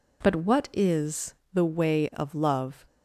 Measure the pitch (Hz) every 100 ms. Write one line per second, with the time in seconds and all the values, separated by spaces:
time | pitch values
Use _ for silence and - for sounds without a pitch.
0 | _ _ 196 170 180 262 - - 196 160
1 | 151 156 - _ _ 185 170 160 160 156
2 | 151 - 143 147 151 135 131 - - _